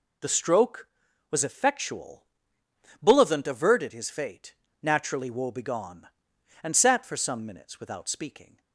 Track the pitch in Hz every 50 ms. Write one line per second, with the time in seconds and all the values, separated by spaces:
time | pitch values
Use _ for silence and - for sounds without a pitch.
0 | _ _ _ _ - 139 - - - 165 165 202 240 247 - - - _ _ _
1 | _ _ _ _ _ _ - 139 139 139 - - - 277 277 - - - 120 92
2 | - - - _ _ _ _ _ _ _ _ _ _ _ _ _ _ _ - _
3 | - 190 254 285 240 151 160 143 135 147 131 107 151 196 240 226 156 110 - 117
4 | 110 - - - 143 117 - _ - - _ _ _ _ _ _ - 151 151 147
5 | - - 147 139 127 127 113 123 131 127 107 127 110 135 123 113 98 90 90 82
6 | - - _ _ _ _ _ _ _ _ _ - - 160 156 - - 254 254 226
7 | - - 156 139 - - 127 117 110 110 95 85 - _ - _ 113 - 104 92
8 | - - - _ 160 143 _ - - _ _ _ _ _